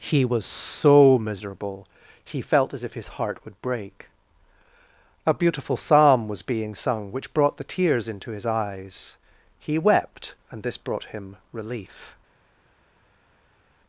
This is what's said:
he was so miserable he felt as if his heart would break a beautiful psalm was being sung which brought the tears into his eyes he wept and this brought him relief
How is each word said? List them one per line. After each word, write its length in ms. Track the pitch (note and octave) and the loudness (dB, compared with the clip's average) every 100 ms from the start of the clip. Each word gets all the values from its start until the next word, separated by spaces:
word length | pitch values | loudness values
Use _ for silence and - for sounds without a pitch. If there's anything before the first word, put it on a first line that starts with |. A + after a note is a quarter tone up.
he 220 | - D3 | 0 0
was 200 | B2+ A#2 | 2 0
so 720 | - - - - D3 C#3+ C#3 B2+ | -4 -10 -10 2 8 10 10 8
miserable 680 | A2 G2 G#2 G2 G2+ G2 - _ _ _ | 2 -6 -8 -6 -6 -6 -14 _ _ _
he 180 | - C#3+ | -10 -8
felt 340 | - D3 C3+ | 0 0 2
as 100 | B2+ | -4
if 100 | A#2 | -8
his 140 | A#2+ - | -8 -12
heart 300 | - - F#2+ | -6 -6 -6
would 160 | - - | -14 -10
break 460 | B2+ A#2+ G2 _ - _ _ _ _ _ _ _ _ _ _ _ - | -6 -6 -8 _ -20 _ _ _ _ _ _ _ _ _ _ _ -2
a 80 | |
beautiful 420 | D3+ E3+ D#3+ - C3 | 2 0 -2 -6 -6
psalm 520 | - D3+ D3+ B2+ A2 | 4 6 6 4 0
was 140 | G#2 | -8
being 340 | - A#2 G#2+ G2+ | -4 -4 -4 -4
sung 340 | - A2 G2+ | -4 -4 -6
which 240 | B2 - | -10 -4
brought 240 | - C#3+ - | 0 0 0
the 60 | |
tears 440 | C3 - F3+ B2+ G#2+ | -10 -2 0 0 -2
into 220 | G2+ - | -8 -10
his 160 | G#2 A2+ | -6 -2
eyes 720 | A2+ G#2 G2 F#2+ - - - _ _ _ _ | -2 -2 -6 -12 -12 -14 -18 _ _ _ _
he 180 | - D#3 | -4 0
wept 600 | F#3 D#3 - - - - _ | 4 2 0 -16 -16 -16 _
and 100 | A2 | -8
this 160 | A#2+ - | -8 -6
brought 280 | - G#2+ - | -6 -6 -6
him 300 | G#2+ G2 G2 _ | -12 -12 -16 _
relief 680 | A#2 G#2+ A#2+ F2+ - - - _ _ _ _ _ _ _ _ _ _ _ _ _ _ _ _ | -12 -8 -10 -12 -18 -20 -20 _ _ _ _ _ _ _ _ _ _ _ _ _ _ _ _